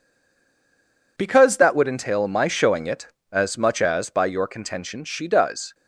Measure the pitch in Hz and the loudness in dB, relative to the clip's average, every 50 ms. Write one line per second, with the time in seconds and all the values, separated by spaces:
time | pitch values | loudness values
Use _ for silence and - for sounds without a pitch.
0 | _ _ _ _ _ _ _ _ _ _ _ _ _ _ _ _ _ _ _ _ | _ _ _ _ _ _ _ _ _ _ _ _ _ _ _ _ _ _ _ _
1 | _ _ _ - 196 196 - 262 269 262 208 - 180 160 - 147 143 131 127 123 | _ _ _ -8 -6 2 6 6 6 6 6 4 4 4 4 2 0 0 -2 -6
2 | - 123 101 104 104 98 95 107 131 170 - - - 117 95 85 80 82 123 - | -4 -2 0 0 0 0 0 0 0 0 0 2 2 2 2 0 -2 -6 -8 -8
3 | - - _ _ _ _ 95 98 98 95 - 117 113 - - - 110 87 82 85 | -10 -20 _ _ _ _ -2 -2 -2 -2 -2 0 0 0 0 2 0 0 0 -2
4 | 104 - _ 98 92 95 92 95 95 - - 110 104 - - 90 90 - - 123 | -4 -2 _ -2 -2 0 -2 -4 -6 -6 -8 -14 -12 -10 -10 -10 -10 -12 -14 -14
5 | 151 - - - 156 175 214 170 98 67 57 - - - _ _ _ | -12 -12 -10 -10 -6 0 2 2 2 0 -4 -10 -14 -14 _ _ _